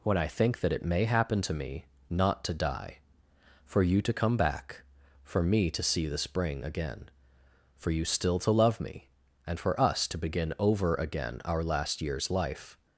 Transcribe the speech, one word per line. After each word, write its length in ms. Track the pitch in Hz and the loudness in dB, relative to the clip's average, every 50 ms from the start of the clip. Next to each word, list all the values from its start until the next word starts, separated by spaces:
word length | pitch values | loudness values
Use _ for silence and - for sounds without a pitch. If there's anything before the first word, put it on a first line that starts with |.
| _ | _
When 140 | 107 101 | 2 2
I 100 | 90 78 | 2 2
think 340 | 78 - - 110 120 120 - | -2 2 2 2 2 2 2
that 120 | - 85 73 | 0 0 0
it 100 | - - | 0 0
may 220 | 85 85 87 110 | 0 2 2 2
happen 380 | 113 120 113 113 - 110 101 - | 4 2 2 2 2 0 0 0
to 100 | - 80 | -2 -4
me 320 | 76 69 65 67 - - - _ _ _ _ | -4 -4 -6 -8 -10 -12 -14 _ _ _ _
not 340 | 85 87 92 98 - - - | 0 2 4 2 2 0 -4
to 100 | - 85 | -6 -2
die, 420 | 76 - 73 65 50 50 - - - _ _ _ _ _ _ _ _ _ - - _ _ | -2 -2 -2 -2 -4 -8 -12 -16 -18 _ _ _ _ _ _ _ _ _ -20 -20 _ _
for 180 | - - 104 92 | 0 2 4 4
you 180 | 87 92 101 | 6 4 4
to 120 | 107 - 113 | 2 2 0
come 220 | - 113 110 120 | 2 2 2 2
back, 460 | 110 92 78 71 - - - - - - - - - - - _ - - | 2 2 2 0 -2 -10 -14 -18 -18 -20 -20 -20 -20 -20 -20 _ -20 -20
for 200 | - - 95 85 | -2 0 2 2
me 260 | 87 104 110 95 82 | 4 4 4 4 2
to 140 | - - - | 0 -2 -4
see 240 | - - 90 80 | -2 0 0 -2
the 100 | 76 71 | -2 -2
spring 460 | - - - - 92 90 80 71 67 | -4 -6 -4 -2 -2 -2 -2 -2 -4
again, 480 | - 78 73 87 80 71 53 53 55 - _ _ _ _ _ _ _ _ _ _ _ _ _ | -6 -6 -4 -4 -6 -6 -6 -10 -14 -18 _ _ _ _ _ _ _ _ _ _ _ _ _
for 160 | _ - 87 | _ -2 -2
you 140 | 82 82 80 | 0 0 0
still 340 | - - - - 92 87 90 | -2 -2 0 0 0 0 2
to 120 | - 110 | 2 2
love 260 | 107 110 110 117 113 - | 4 6 4 4 4 0
me, 300 | - - - - - _ _ _ _ _ _ _ _ | -8 -10 -10 -14 -18 _ _ _ _ _ _ _ _
and 140 | 82 85 87 | -8 -8 -2
for 200 | - 95 - - | -2 -2 2 2
us 280 | 131 98 - - - | 2 0 2 -2 -4
to 100 | - - | -4 -4
begin 360 | 80 98 90 - 87 82 80 - | -4 -4 -4 -2 -2 -2 -2 -2
over 380 | - 101 104 110 98 95 85 - | 2 2 2 2 2 2 0 0
again 460 | - 80 76 - 76 64 58 60 - - | 0 -2 -4 -4 -6 -6 -6 -8 -6 -4
our 200 | - 87 82 82 | -2 -2 -2 0
last 360 | 82 78 73 73 - - - | 0 -2 -2 -2 -4 -6 -4
year's 300 | 80 71 69 67 - - | -4 -4 -4 -4 -4 -2
life! 480 | 90 95 85 67 67 - - - - _ _ _ _ | -2 -2 -2 -2 -6 -10 -12 -20 -20 _ _ _ _